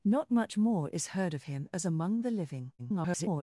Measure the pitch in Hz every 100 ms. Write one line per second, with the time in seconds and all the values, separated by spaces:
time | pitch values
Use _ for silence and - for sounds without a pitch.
0 | 202 262 320 240 220 208 220 202 143 -
1 | - 185 185 147 - 139 143 147 185 160
2 | 170 226 240 220 156 135 127 - 123 190
3 | 165 175 185 156 -